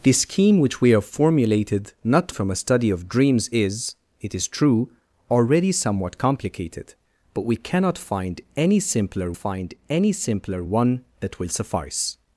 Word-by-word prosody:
The 130 - +7
scheme 195 - +4
which 135 -5 +1
we 125 - +6
have 105 -3 +4
formulated 105 -7 +1
not 165 +10 +2
from 100 -3 -4
a 95 - -3
study 115 +4 +2
of 90 -2 -4
dreams 125 -3 +2
is, 110 0 -2 0.2
it 105 - -9
is 95 0 -1
true, 125 -5 +1 0.4
already 150 +11 +3
somewhat 100 - -2
complicated, 100 -10 -4 0.4
but - - -4
we 115 -1 0
cannot 180 +8 -1
find 95 -3 -6
any 180 +8 +3
simpler 95 - -2
find 95 0 -7
any 175 +8 +2
simpler 100 - -4
one 120 +6 0 0.2
that 95 -1 -8
will 90 -1 -6
suffice. 60 -5 -3
115 Hz, 155 wpm, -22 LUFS, 95-140 Hz, 0.4 s, The